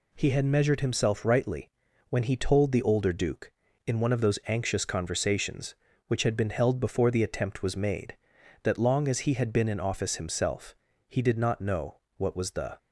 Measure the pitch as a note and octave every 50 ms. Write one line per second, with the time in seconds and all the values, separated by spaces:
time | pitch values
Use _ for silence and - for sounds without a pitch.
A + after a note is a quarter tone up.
0 | _ _ _ - - C#3+ B2 C#3+ C3+ C#3 C#3+ D3 C#3+ D3 D3 - C#3 B2+ B2 -
1 | - G#2 G#2 - - A2+ A#2+ C3 - - F2 C#2 - _ _ _ _ _ _ _
2 | _ _ - B2 A#2 A#2 C3 - - - C#3+ C#3+ C#3+ C#3 C3 A#2+ - A2 G#2+ G#2+
3 | G2+ F#2+ F2 F2+ F#2 D#2 C2+ _ - - _ _ _ _ _ _ _ - A#2 A2
4 | A2+ A#2 B2+ A#2 A2+ G#2 G2+ - _ - A2 A#2 A#2 - - G2 - - - F#2
5 | F2+ F2 F2+ - - G2+ G#2 G2+ - - - - - - - _ _ _ _ _
6 | _ _ A#2 - - A#2+ A2+ A2 A2+ G#2+ - - A#2+ A#2+ B2+ B2+ B2 A2 - -
7 | A#2+ A#2+ A#2+ A2+ A2 - - - G#2 G2 - - - F#2+ - F#2+ G2+ G#2 F#2+ -
8 | - - - _ _ _ _ _ - - - _ _ A2 G2+ - A2+ B2 C3 C#3+
9 | D3 C#3 B2+ - - D3+ C3+ A2+ B2+ A#2 A2 A#2+ A2+ A2+ G#2 F#2 F2+ G2 F#2 -
10 | G2 F#2 - - D#2+ D#2+ - - F#2 E2+ B1+ - - - - _ _ _ _ _
11 | _ _ - C3 A#2+ B2 A2+ A2+ A#2 A#2 - - G2 G2+ F#2+ E2 C#2+ D2 - _
12 | _ _ _ _ F#2+ F#2 - F2+ F#2 - _ D#2+ C#2 A#1 - - _ _